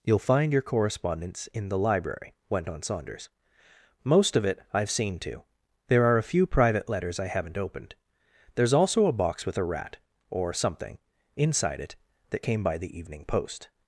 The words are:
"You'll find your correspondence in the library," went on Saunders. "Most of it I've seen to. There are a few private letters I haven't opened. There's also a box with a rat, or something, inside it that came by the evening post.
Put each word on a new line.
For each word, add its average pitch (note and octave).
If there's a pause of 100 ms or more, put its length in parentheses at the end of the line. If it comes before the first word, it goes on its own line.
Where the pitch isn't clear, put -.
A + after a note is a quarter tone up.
"You'll G#2+
find D3
your C#3
correspondence F2+
in G2+
the G2
library," G2 (160)
went F2+
on D#2+
Saunders. D2+ (760)
"Most E3+
of A2
it F#2+ (140)
I've G#2
seen G2+
to. - (440)
There A#2+
are A#2
a A2
few F3+
private A#2
letters F2+
I F#2+
haven't E2+
opened. - (600)
There's A#2+
also F#3+
a D#3
box F2+
with -
a G2
rat, E2 (320)
or F2+
something, - (380)
inside C3+
it - (360)
that -
came A2
by E2
the F2
evening D2+
post. - (200)